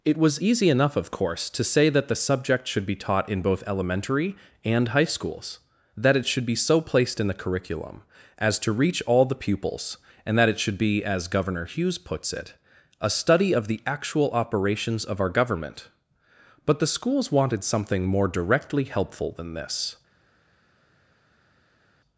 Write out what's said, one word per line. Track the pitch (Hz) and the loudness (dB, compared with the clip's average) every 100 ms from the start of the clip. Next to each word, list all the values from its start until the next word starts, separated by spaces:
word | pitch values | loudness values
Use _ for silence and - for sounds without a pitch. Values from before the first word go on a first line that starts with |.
It | 151 156 | 0 4
was | 160 147 | 2 2
easy | 196 233 190 | 0 4 4
enough | 127 143 | 4 2
of | 120 - | 0 -4
course | - 90 85 - | -4 -4 -2 -8
to | - | -4
say | 117 151 156 | 0 4 4
that | 139 - | 4 0
the | |
subject | 110 - 135 127 127 - | -4 0 0 2 0 0
should | - 98 | -4 -2
be | |
taught | 98 - 98 - | -4 0 0 0
in | 98 | 0
both | 98 92 - | 0 0 -2
elementary | 98 92 92 98 135 180 196 - _ | -2 -2 -2 -2 -2 -2 -8 -20 _
and | 110 117 120 | -2 0 2
high | 135 | 2
schools, | 160 - 87 - - - _ _ _ | 0 -2 -6 -8 -14 -16 _ _ _
that | - 127 139 | 0 2 2
it | |
should | 120 - | 0 -2
be | 120 | -2
so | 117 - 160 | -2 2 2
placed | 160 127 123 - | 4 0 2 -2
in | 104 | -2
the | |
curriculum, | 92 - 90 - 78 - - _ - - - | -2 -4 -4 -4 -8 -8 -16 _ -20 -20 -2
as | 110 - | -2 0
to | - | -2
reach | 107 165 175 | 2 0 0
all | - 123 | 2 4
the | 131 | 4
pupils, | 131 - 98 85 - - - _ _ | 0 -2 -2 -2 -6 -10 -14 _ _
and | - 110 | 0 4
that | 113 | 4
it | 104 | 2
should | - 95 | -4 0
be, | 107 104 | 0 0
as | 104 95 87 | -2 -4 0
Governor | 98 92 87 | -2 0 -4
Hughes | 85 - 175 175 | -6 -4 -4 -4
puts | - - - | -8 -6 -6
it, | - - - _ _ _ _ | -8 -10 -20 _ _ _ _
a | 107 | -2
study | - - 170 196 | 0 4 4 6
of | 120 107 | 2 0
the | 110 | -4
actual | - 143 - 156 143 | -4 -6 -2 0 2
operations | 120 113 107 101 104 - 113 | 2 0 0 2 0 -2 -4
of | - 101 | -4 -2
our | 92 | 2
government. | 101 120 90 73 - - _ _ _ _ _ _ _ | 2 2 0 -6 -12 -20 _ _ _ _ _ _ _
But | - 151 | -2 0
the | 160 | 0
schools | - 240 277 - | -2 0 0 2
wanted | 139 135 113 | 2 2 -2
something | - 113 101 98 92 | -2 -2 0 0 2
more | 98 98 | 2 2
directly | 90 87 135 - 143 | 0 2 0 2 -4
helpful | 131 - 92 - 80 | -2 -2 -4 -4 -6
than | - 85 | -6 -10
this. | 82 69 - - - _ _ _ _ _ _ _ _ _ _ _ _ _ _ _ _ _ _ _ _ _ | -8 -8 -6 -8 -10 _ _ _ _ _ _ _ _ _ _ _ _ _ _ _ _ _ _ _ _ _